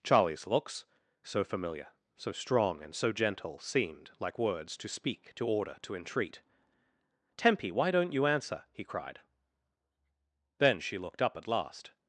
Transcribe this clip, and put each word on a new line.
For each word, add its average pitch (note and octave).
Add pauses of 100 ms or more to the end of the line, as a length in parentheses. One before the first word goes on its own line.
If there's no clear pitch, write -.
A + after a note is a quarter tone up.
Charlie's F2+
looks, - (380)
so G#2
familiar, E2+ (260)
so -
strong, G2
and D#2
so A#2
gentle, G#2
seemed, D#2+
like F#2
words, F#2
to -
speak, -
to B2+
order, G#2+
to G#2+
entreat F2+ (960)
"Tempy, G3+
why C#3
don't F3+
you C#3
answer?" C#3+
he -
cried. C2+ (1400)
Then C3
she -
looked F2+
up A#2+
at D#2+
last. G#2+ (160)